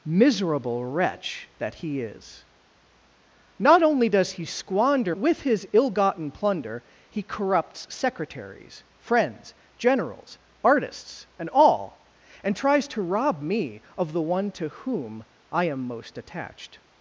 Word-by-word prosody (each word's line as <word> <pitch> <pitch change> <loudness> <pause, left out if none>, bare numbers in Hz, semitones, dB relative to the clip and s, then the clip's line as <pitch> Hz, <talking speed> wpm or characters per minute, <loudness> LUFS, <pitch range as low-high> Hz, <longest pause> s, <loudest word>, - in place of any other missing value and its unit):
"Miserable 160 - +2
wretch 180 - -3
that - - -5
he 145 -6 -6
is! 110 -4 -13 1.1
not 325 +5 +8
only 275 -7 +4
does 190 -3 +3
he 180 -3 -9
squander 220 - +1
with 315 +10 +1
his 220 -8 0
ill 245 +5 +6
gotten 195 -8 0
plunder 140 - -3 0.3
he 210 - -5
corrupts 190 -4 -2
secretaries, 255 -2 -7
friends, - - -1 0.2
generals, 250 +3 -1 0.3
artists, - - +1
and - - -7
all, - - +4 0.3
and 200 +2 -1
tries 280 0 +2
to 225 -7 -5
rob 195 - -1
me 150 - -3 0.2
of 175 -4 -3
the 170 - 0
one 185 +5 -1
to 165 -5 -7
whom 110 - -7 0.2
I 175 +2 +1
am 145 -6 -3
most 120 -2 -9
attached. - - -12
190 Hz, 130 wpm, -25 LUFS, 155-235 Hz, 1.1 s, not